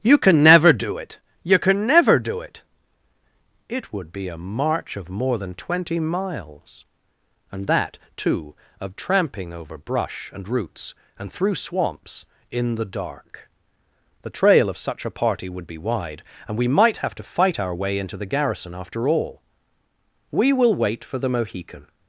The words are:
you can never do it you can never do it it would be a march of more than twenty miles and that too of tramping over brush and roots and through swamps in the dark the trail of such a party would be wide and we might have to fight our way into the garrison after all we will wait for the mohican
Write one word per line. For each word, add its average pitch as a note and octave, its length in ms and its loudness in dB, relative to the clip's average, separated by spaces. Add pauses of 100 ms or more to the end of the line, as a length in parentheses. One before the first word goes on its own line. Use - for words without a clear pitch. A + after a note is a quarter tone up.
you C4+ 140 6
can F3 240 6
never D#3+ 320 10
do G#2 240 -2
it E2 220 -12 (240)
you F3 160 2
can G3 260 2
never B3 320 6
do G#2 240 -4
it - 220 -16 (1040)
it B3 240 -6
would F2+ 180 -6
be F#2+ 160 -4
a E2+ 100 -6
march B2 600 -2
of E2+ 120 -8
more A#2 280 0
than F#2 160 -6
twenty E3+ 460 -4
miles D#3 840 -6 (680)
and G2 160 -6
that C#3+ 320 0 (180)
too E2+ 380 -2 (240)
of G2 160 -8
tramping C#3 580 -4
over D#2+ 240 -10
brush G#2 560 -4
and G2 140 -10
roots G#2+ 480 -4 (240)
and G#2 120 -10
through G3+ 240 0
swamps - 680 -4 (240)
in A#2+ 260 -2
the A2 100 -2
dark F2 680 -10 (720)
the A2 100 -8
trail D#3 380 6
of F2+ 60 -8
such - 280 -6
a A2+ 80 -6
party G2+ 360 -2
would F2+ 180 -8
be E2 100 -10
wide F2 460 -4 (240)
and G#2+ 100 -4
we B2 100 2
might G3 300 4
have - 160 -4
to - 180 -14
fight - 280 2
our F#2 160 -2
way G2 240 0
into G2 180 -6
the G2+ 80 -6
garrison A#2+ 480 -2
after G#2 340 -6
all A#2 360 -2 (880)
we A3+ 200 2
will B3 240 4
wait A2+ 300 0
for - 140 -6
the B2+ 100 -2
mohican G#2+ 600 -4 (200)